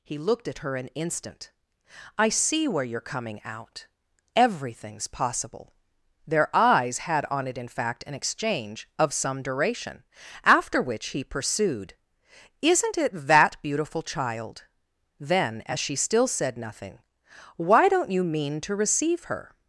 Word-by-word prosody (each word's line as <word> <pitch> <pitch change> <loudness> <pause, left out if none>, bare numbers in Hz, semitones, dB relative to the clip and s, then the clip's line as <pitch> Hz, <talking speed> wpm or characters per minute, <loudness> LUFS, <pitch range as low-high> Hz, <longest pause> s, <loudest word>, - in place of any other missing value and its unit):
He 155 - -9
looked 225 +7 -2
at 140 - -8
her 135 -4 -5
an 130 0 -7
instant. 165 +4 -7 0.7
"I 215 +1 +4
see 315 +8 +2
where 230 - -1
you're 115 -2 -8
coming 120 -7 -8
out. 115 - -13 0.5
Everything's 125 - 0
possible." - - -5 0.5
Their 155 -1 +2
eyes 125 - +5
had 155 -4 -1
on 140 -1 -4
it 130 0 -8
in 125 -1 -9
fact 115 0 -5
an 145 - -10
exchange 135 - -4
of 155 -2 +2
some 135 -1 -2
duration; 140 - -3 0.4
after - - +6
which - - -6
he - - -5
pursued: - - -2 0.7
"Isn't 360 +6 +4
it 280 -6 +1
that 155 -3 +6
beautiful 150 +2 -4
child?" 115 -8 -7 0.5
Then 145 -8 0
as 155 -1 -4
she 140 -1 -3
still 230 - +3
said 130 - -2
nothing: 105 -4 -13 0.5
"Why 220 - +6
don't 360 - +1
you 185 0 +1
mean 155 -2 -3
to 200 +4 -4
receive 310 - +1
her?" - - -9
150 Hz, 145 wpm, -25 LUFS, 125-215 Hz, 0.7 s, after